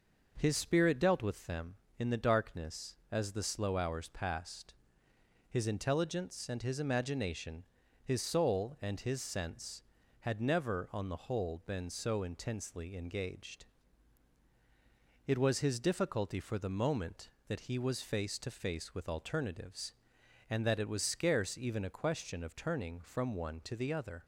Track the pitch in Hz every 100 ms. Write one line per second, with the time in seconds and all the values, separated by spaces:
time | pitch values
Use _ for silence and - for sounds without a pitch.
0 | _ _ _ - 151 147 - 170 170 131
1 | 180 180 104 - - 82 82 98 _ -
2 | 120 117 123 110 - 90 78 - - -
3 | _ 110 101 101 95 - 101 92 87 82
4 | - - 95 82 85 - - - _ _
5 | _ _ _ _ _ 127 113 107 - 147
6 | 170 175 180 - - 120 117 131 147 123
7 | 127 139 98 82 - 80 - _ _ _
8 | - 127 - 165 156 95 110 147 101 101
9 | 120 131 - 98 85 110 - - _ _
10 | _ _ 120 107 123 170 127 92 - 104
11 | 95 85 - 123 87 82 - 95 87 -
12 | 120 107 90 87 - 107 - 90 82 95
13 | 87 101 92 98 - - - _ _ _
14 | _ _ _ _ _ _ _ _ _ _
15 | _ _ - 131 135 123 143 120 135 185
16 | 190 117 104 98 - 107 95 95 123 135
17 | 85 95 - _ _ 104 - 123 127 123
18 | - 107 101 - - - 98 82 - 95
19 | 87 82 - 160 123 85 92 - - _
20 | _ _ - - - 110 113 107 107 104
21 | - - 170 139 95 - 123 110 95 -
22 | 156 156 - 87 82 - 165 165 85 85
23 | - - 127 95 80 80 - 113 131 156
24 | 123 82